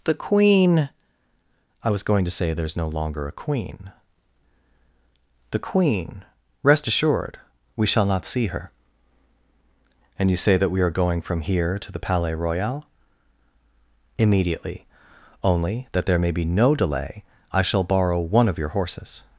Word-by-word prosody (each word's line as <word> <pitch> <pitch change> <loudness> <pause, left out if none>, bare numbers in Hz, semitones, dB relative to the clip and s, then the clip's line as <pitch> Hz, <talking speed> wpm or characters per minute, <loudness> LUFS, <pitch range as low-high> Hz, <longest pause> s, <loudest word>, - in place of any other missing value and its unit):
"The 160 - 0
queen!" 190 -5 +4 0.9
"I 115 - 0
was 100 -2 -1
going 100 -2 +1
to 85 - -1
say, 85 -1 +3
there's 80 0 -4
no 85 -1 -3
longer 80 -2 -5
a 70 - -14
queen. 115 -9 -7 1.6
The - - -2
queen! 130 - -2 0.4
Rest 145 0 +6
assured, 110 - +1 0.4
we 110 - 0
shall 105 0 +4
not 95 -2 -1
see 125 -3 +5
her." 90 - -9 1.5
"And 95 -1 +1
you 90 - 0
say 95 +2 +6
that 95 0 0
we 95 0 -1
are 90 - +2
going 85 0 -1
from 85 0 -5
here 90 +2 -2
to 100 - -9
the - - -8
Palais 85 -3 -2
Royal?" 90 - -4 1.3
"Immediately. 95 -6 0 0.6
Only, 95 +7 -1
that 90 -1 -2
there 90 -3 +2
may 85 0 0
be 85 0 -3
no 115 - +3
delay, 85 - -4 0.3
I 95 - +2
shall 95 0 +1
borrow 90 -2 0
one 110 +8 +3
of 90 - -3
your 75 -1 -4
horses." - - -4
95 Hz, 150 wpm, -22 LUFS, 85-110 Hz, 1.6 s, Rest